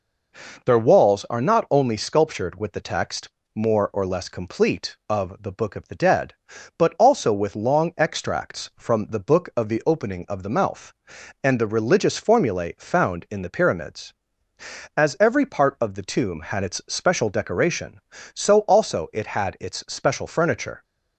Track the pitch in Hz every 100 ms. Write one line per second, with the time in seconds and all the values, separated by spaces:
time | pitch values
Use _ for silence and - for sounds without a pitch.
0 | _ _ _ - - - - 117 113 190
1 | 110 101 - 120 147 226 - 139 131 107
2 | - 151 156 - 90 90 104 95 - 85
3 | 101 - - _ _ 110 110 107 101 -
4 | 95 92 - - 90 - 220 98 - -
5 | - 107 92 95 104 92 107 - - 98
6 | 180 117 64 _ _ - - - 165 -
7 | 240 277 123 101 101 107 113 147 165 -
8 | 156 - - 76 - - - _ - 113
9 | 101 107 95 165 170 - 107 110 - 160
10 | 104 92 85 98 95 151 185 - - _
11 | _ - - _ 135 127 110 110 110 190
12 | 175 - - 233 135 90 85 - - 180
13 | 131 87 - 101 87 - 175 92 71 -
14 | - _ _ _ _ _ - - - -
15 | 151 - 220 277 269 - 139 - 110 98
16 | 95 - 107 80 - 104 95 - - -
17 | 180 175 110 104 - 92 165 - 67 98
18 | _ - - - - 208 - 202 - 92
19 | 80 110 110 113 98 - 92 - - -
20 | 143 127 85 - 165 117 - 57 _ _
21 | _